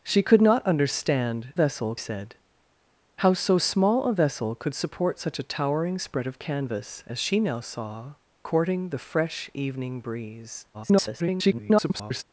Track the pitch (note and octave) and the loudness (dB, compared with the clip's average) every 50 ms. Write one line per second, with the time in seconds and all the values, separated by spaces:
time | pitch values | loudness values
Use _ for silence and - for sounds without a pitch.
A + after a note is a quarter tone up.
0 | _ - - G3+ G3 - A3+ G3+ G#3+ G#3+ A3 B3+ - G3 E3 D3 C#3+ C#3 - - | _ 2 2 2 6 8 8 8 8 6 6 4 4 2 2 4 2 0 0 -2
1 | - - D3 C3 B2 A#2+ A#2 A#2 A2+ B2+ - F3 D#3+ C#3+ - - A#2+ A2 A2+ - | 0 0 2 2 2 0 -2 -4 -6 -6 0 2 2 2 2 -2 -4 -4 -4 -6
2 | - - A2 G2 G2+ G#2+ - _ _ _ _ _ _ _ _ _ _ _ _ _ | -8 -8 -8 -8 -8 -10 -14 _ _ _ _ _ _ _ _ _ _ _ _ _
3 | _ _ _ - - F#3 F#3 - - - F#3 F3+ - - - F#3+ F#3+ G3+ A3+ C4 | _ _ _ 2 4 4 4 4 2 2 2 2 2 0 2 2 4 4 4 2
4 | - B3 G#3+ F3+ D#3+ C#3+ - - A#2+ A2 A2+ _ - D#3 C3+ - - D#3+ - - | 0 0 2 2 2 2 2 -2 -4 -4 -4 _ -6 -6 -4 -4 -6 -6 -2 -2
5 | F3+ F3+ - - - E3+ - - C3+ _ - - C#3+ C#3 D3 D#3 E3 F3+ F#3 F#3 | -2 -2 -2 -2 -6 -6 -6 -6 -10 _ -4 -4 -2 0 0 0 0 -2 -4 -6
6 | - - - C3+ B2 C3 C3 _ - - C#3+ C#3+ C#3 A#2+ A2+ G#2 - - - - | -6 -4 -4 -4 -4 -4 -8 _ -6 -4 -4 -2 -2 -2 -4 -6 -6 -8 -16 -18
7 | - - A#2 - - - G3 G#3+ A3 F3 A#2+ A#2 A#2 - - B2 A2+ G#2+ G#2+ A2+ | -10 -10 -8 -6 -2 0 0 0 2 0 -2 -4 -8 -10 -10 -8 -8 -8 -10 -12
8 | A#2 C#3 D3 _ _ _ _ _ _ - - D#3+ E3 F3+ F#3 F#3 F#3 F3+ D3+ B2+ | -12 -14 -16 _ _ _ _ _ _ 0 2 2 2 2 0 -2 -4 -6 -6 -8
9 | - - - D#3+ D#3+ E3 - - - - _ C#3+ C#3 C3+ C3 C3 B2+ B2+ B2+ B2+ | -8 -2 0 0 0 0 -4 -10 -12 -10 _ -6 -6 -4 -4 -6 -6 -6 -8 -8
10 | A2 A#2+ A2+ A#2 A2+ G#2+ A2 A2+ A#2 G#2+ - - - _ _ G#2+ A2 - G3 G3 | -8 -8 -8 -8 -8 -10 -14 -16 -16 -16 -16 -18 -18 _ _ -12 0 2 2 2
11 | - - A2 - E3 - F#3 F#3 - G3 - A#2+ G#3 - G#3+ G#3 - - G3 - | 2 -2 -6 -4 -2 -2 -2 2 2 2 0 0 2 4 4 4 4 0 -4 -4
12 | G3+ G#3 - - - _ | -4 -6 -8 -8 -8 _